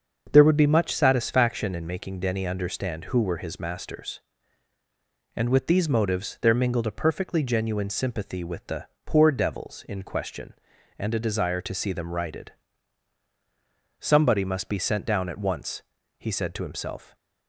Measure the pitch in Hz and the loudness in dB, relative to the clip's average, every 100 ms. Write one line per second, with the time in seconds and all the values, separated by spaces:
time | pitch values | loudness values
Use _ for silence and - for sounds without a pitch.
0 | _ _ - 147 147 151 147 156 - - | _ _ 6 8 8 6 4 4 0 2
1 | 139 131 - 127 117 - 101 87 82 90 | 2 2 0 2 2 0 -4 -4 -4 -6
2 | - 95 92 95 92 92 92 - 95 80 | -6 -4 -2 -2 -2 -2 -4 -4 -6 -6
3 | - 123 101 85 87 - 85 90 - - | -2 0 0 -2 -4 -6 -8 -8 -10 -12
4 | - - _ _ _ _ _ _ _ _ | -12 -14 _ _ _ _ _ _ _ _
5 | _ _ _ - 120 131 - 180 165 120 | _ _ _ -4 2 0 2 0 2 2
6 | 98 92 95 - 113 117 127 120 113 - | 2 0 -4 2 2 4 2 0 -2 0
7 | 160 - 185 165 127 117 113 107 101 - | -2 0 -2 -2 0 0 0 -2 -2 -2
8 | 127 113 - 92 85 87 - 78 - _ | -2 -4 -6 -6 -4 -6 -6 -8 -8 _
9 | - 151 156 127 90 65 - - - 98 | 2 6 6 6 -2 -2 -12 -14 -8 -8
10 | 92 85 - - 55 - _ _ _ - | -4 -6 -6 -10 -14 -16 _ _ _ -6
11 | 104 113 113 104 90 90 - 98 101 87 | -4 -2 -2 -2 -2 -2 -4 -6 -4 -4
12 | 85 87 85 71 50 _ _ _ _ _ | -4 -4 -6 -8 -14 _ _ _ _ _
13 | _ _ _ _ _ _ _ _ _ _ | _ _ _ _ _ _ _ _ _ _
14 | - 151 143 104 95 95 - 98 - 104 | 4 4 6 2 0 -4 -4 -4 -2 -2
15 | - 101 90 85 98 82 - - _ _ | 0 0 -2 -2 -2 -2 -6 -14 _ _
16 | _ _ 113 - 87 - 82 - - 50 | _ _ -6 -4 -4 -4 -8 -6 -8 -10
17 | - _ _ _ | -16 _ _ _